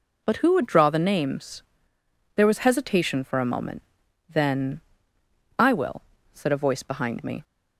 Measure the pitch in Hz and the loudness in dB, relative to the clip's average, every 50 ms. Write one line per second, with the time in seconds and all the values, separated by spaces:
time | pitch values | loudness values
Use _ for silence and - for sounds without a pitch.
0 | _ _ _ _ _ - 220 - - 330 370 370 247 - - 170 151 147 151 160 | _ _ _ _ _ -4 -2 2 2 2 4 2 0 4 6 6 6 6 4 2
1 | 165 196 208 180 147 135 131 - - - - - _ _ _ _ _ _ _ _ | 0 0 0 0 -2 -2 -4 -8 -10 -14 -18 -20 _ _ _ _ _ _ _ _
2 | _ _ _ _ _ _ _ - 208 214 214 - - 254 254 294 269 - - 180 | _ _ _ _ _ _ _ 2 2 2 2 2 2 2 2 2 -2 0 0 0
3 | 165 - - 135 135 - - 131 127 123 120 - 117 - - - _ _ _ _ | 0 0 -4 -4 -4 -2 -2 -2 -2 -2 -2 -4 -6 -8 -10 -12 _ _ _ _
4 | _ _ _ _ _ _ - 156 147 143 135 135 135 135 139 156 _ _ _ _ | _ _ _ _ _ _ -2 0 0 0 0 -2 -4 -6 -8 -10 _ _ _ _
5 | _ _ _ _ _ _ _ _ _ _ _ - 220 269 247 165 120 - - - | _ _ _ _ _ _ _ _ _ _ _ 2 2 2 2 0 -2 -6 -6 -12
6 | _ _ _ _ _ _ _ - - 143 143 139 147 139 127 - - - 139 135 | _ _ _ _ _ _ _ -6 -2 -2 -2 0 0 -2 -2 -2 -6 -10 -6 -4
7 | 127 117 117 - - 127 123 - - _ _ _ _ _ _ | -4 -4 -4 -6 -8 -8 -10 -10 -12 _ _ _ _ _ _